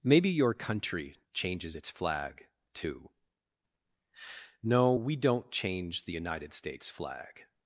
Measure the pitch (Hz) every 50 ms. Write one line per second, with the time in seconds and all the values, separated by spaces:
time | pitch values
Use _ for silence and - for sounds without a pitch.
0 | - 123 139 165 180 196 180 151 135 120 113 - - - 107 104 - - - 85
1 | 73 69 71 _ _ _ - - - 92 90 85 85 82 80 78 - - - -
2 | 92 82 78 73 71 69 65 - - _ _ _ _ _ _ - - 80 67 62
3 | 64 - _ _ _ _ _ _ _ _ _ _ _ _ _ _ _ _ _ _
4 | _ _ _ - - - - - - - _ _ - 113 120 123 127 127 127 123
5 | 113 135 156 135 135 135 120 123 - - - - - 95 92 92 90 87 85 -
6 | - - 85 82 85 85 80 80 76 73 - - - 76 67 - - - - -
7 | - 67 67 64 - - - - - _ _ _ _